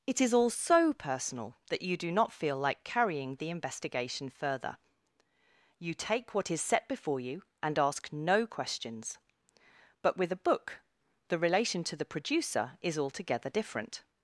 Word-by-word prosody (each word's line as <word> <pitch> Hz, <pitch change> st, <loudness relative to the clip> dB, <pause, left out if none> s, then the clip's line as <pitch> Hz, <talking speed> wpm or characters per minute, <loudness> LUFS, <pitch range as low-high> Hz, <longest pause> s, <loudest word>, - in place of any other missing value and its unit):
It 260 Hz, -1 st, +1 dB
is 255 Hz, -2 st, +5 dB
all 240 Hz, 0 st, +7 dB
so 335 Hz, +6 st, +6 dB
personal 125 Hz, -, -4 dB
that -, -, -1 dB
you 180 Hz, -1 st, 0 dB
do 170 Hz, -1 st, -4 dB
not 225 Hz, +5 st, +4 dB
feel 145 Hz, -4 st, -2 dB
like 140 Hz, 0 st, 0 dB
carrying 150 Hz, -, +1 dB
the 155 Hz, +4 st, -6 dB
investigation 135 Hz, -4 st, -4 dB
further. 135 Hz, -1 st, -4 dB, 1.0 s
You 170 Hz, -1 st, -4 dB
take 220 Hz, -, -2 dB
what 195 Hz, -3 st, 0 dB
is 160 Hz, -2 st, 0 dB
set 230 Hz, -, +3 dB
before 155 Hz, -, -2 dB
you 130 Hz, +8 st, -7 dB, 0.2 s
and 155 Hz, 0 st, -1 dB
ask 145 Hz, -1 st, +2 dB
no 180 Hz, +9 st, +3 dB
questions. 115 Hz, -, -5 dB, 0.8 s
But -, -, +2 dB
with 185 Hz, -1 st, +1 dB
a 185 Hz, -, -1 dB
book 325 Hz, -, 0 dB, 0.5 s
the 175 Hz, -, +2 dB
relation 180 Hz, +2 st, +3 dB
to 170 Hz, -, -3 dB
the 155 Hz, -, -4 dB
producer 290 Hz, -, 0 dB
is 170 Hz, -3 st, -1 dB
altogether 135 Hz, -2 st, -2 dB
different. 215 Hz, +6 st, -4 dB
165 Hz, 160 wpm, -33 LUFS, 140-215 Hz, 1.0 s, all